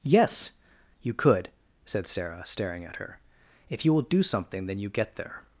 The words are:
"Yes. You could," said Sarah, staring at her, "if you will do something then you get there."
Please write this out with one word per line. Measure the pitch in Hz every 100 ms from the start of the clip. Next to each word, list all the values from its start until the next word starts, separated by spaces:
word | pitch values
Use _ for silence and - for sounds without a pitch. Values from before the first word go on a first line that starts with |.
"Yes. | 139 202 214 - - _ _ _ _ _
You | 123
could," | - 151 98 90 _ _ _
said | - 107 90
Sarah, | - 87 85
staring | - - 98 87
at | 85 -
her, | - - _ _ _ _ _
"if | 151
you | 160
will | 156
do | 127 185
something | 185 104 90 95 95
then | 98
you | 101
get | 113 110
there." | - - - _ _